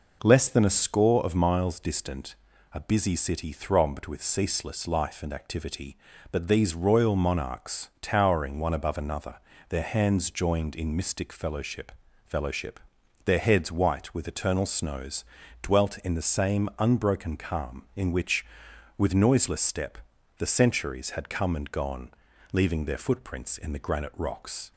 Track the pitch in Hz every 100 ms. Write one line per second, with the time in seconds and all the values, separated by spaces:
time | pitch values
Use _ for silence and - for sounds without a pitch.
0 | _ _ 107 127 - 123 104 - - 107
1 | 107 117 90 87 85 90 90 82 87 -
2 | - 67 - - _ _ _ 76 - 107
3 | 101 87 - 85 80 73 - 95 76 71
4 | - 71 - - 95 - - - - 82
5 | 73 - 76 71 - 85 76 - 69 -
6 | - - - 90 85 107 104 82 92 113
7 | 117 95 87 87 65 62 - - - _
8 | - 107 98 82 69 71 80 80 78 78
9 | 73 76 - - _ - - 85 73 110
10 | 104 98 - - 87 82 80 76 78 80
11 | 85 - 90 - 80 73 73 - - -
12 | _ _ _ 76 73 - - - - _
13 | _ _ - 87 120 101 78 82 87 69
14 | - 82 80 - 98 92 98 - 78 67
15 | 67 - - - - - - 101 101 -
16 | 92 82 - - 98 101 101 - 110 123
17 | 104 98 82 78 - 82 64 65 - -
18 | 95 87 - - - - - - - -
19 | 98 95 110 131 - 80 - - 71 -
20 | - _ _ _ 82 - 123 - 76 64
21 | - - 76 - 92 80 73 80 69 65
22 | 64 _ _ _ - 95 92 80 73 69
23 | - 123 - 67 62 - 76 71 - 78
24 | 71 - 76 - - - -